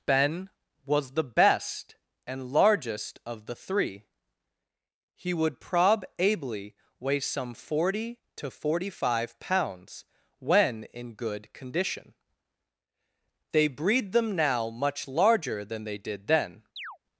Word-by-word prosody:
Ben 145 +7 +2 0.4
was 145 -2 +1
the 160 +3 +1
best 125 -6 +3 0.3
and 130 0 -7
largest 130 - +3
of 115 -2 -9
the 120 - -7
three. 115 - -2 1.1
He 180 - -3
would 160 -2 0
prob 185 +3 +3
ably 135 - 0 0.2
weigh 140 +3 0
some 125 -3 -3
forty 195 - -2 0.2
to 140 - -6
forty 165 +8 -2
five 115 -8 -2
pounds 100 - -2 0.3
when 110 -1 +3
in 120 -1 -11
good 105 -2 -6
condition. 160 +9 -4 1.4
They 155 -1 +5
breed 190 - +1
them 225 -2 +2
now 130 -8 +2
much 145 +5 -2
larger 155 - +3
than 110 +1 -7
they 105 -1 -6
did 100 0 -8
then. 155 - +2
140 Hz, 120 wpm, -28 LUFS, 115-180 Hz, 1.4 s, They